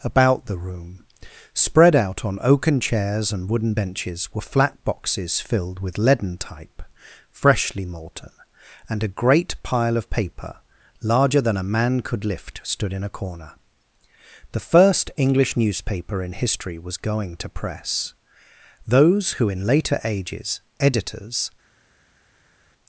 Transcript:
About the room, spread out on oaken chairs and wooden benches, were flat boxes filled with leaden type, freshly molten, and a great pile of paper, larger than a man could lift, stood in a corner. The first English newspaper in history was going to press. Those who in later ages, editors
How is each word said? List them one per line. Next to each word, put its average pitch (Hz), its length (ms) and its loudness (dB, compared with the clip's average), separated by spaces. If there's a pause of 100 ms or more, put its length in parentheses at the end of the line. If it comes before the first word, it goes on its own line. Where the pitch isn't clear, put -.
About 131 440 4
the 101 100 -4
room, 87 480 -10 (480)
spread 165 420 6
out 101 300 0
on 98 160 -2
oaken 139 380 4
chairs 104 520 0
and 95 180 -4
wooden 110 260 0
benches, 92 600 -4
were 107 80 -4
flat - 440 0
boxes - 560 -4
filled 90 400 -4
with 92 160 -4
leaden 104 400 2
type, - 440 -12 (480)
freshly 117 560 2
molten, 82 460 -12 (560)
and 107 160 -2
a 101 100 -2
great 147 480 2
pile 117 360 0
of 113 120 -4
paper, 82 500 -4 (440)
larger 131 380 4
than 110 160 0
a 92 60 -2
man 117 380 0
could 104 220 -4
lift, - 400 -6
stood - 300 -4
in 98 100 -4
a 101 60 -6
corner. 85 460 -10 (960)
The 110 80 -2
first - 560 6
English 135 400 2
newspaper 101 680 -2
in 90 80 -6
history 90 480 -4
was 87 160 -10
going 107 420 -4
to - 120 -10
press. - 640 -8 (760)
Those 165 460 4
who 110 160 0
in 95 180 -4
later 147 360 0
ages, - 580 -6 (180)
editors 120 720 -2 (1400)